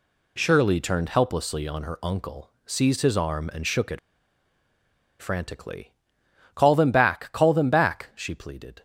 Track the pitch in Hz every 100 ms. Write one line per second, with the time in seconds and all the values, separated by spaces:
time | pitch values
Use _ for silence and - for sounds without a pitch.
0 | _ _ _ - - 156 113 87 - 90
1 | 82 - 127 82 - 78 76 76 76 85
2 | 85 95 - 71 - _ - - 135 131
3 | 143 98 80 78 80 80 80 - - -
4 | _ _ _ _ _ _ _ _ _ _
5 | _ _ - 92 85 - - 50 - _
6 | _ _ _ _ _ - 143 151 151 127
7 | 120 87 - - 160 160 139 156 127 -
8 | - - - 82 76 67 62 -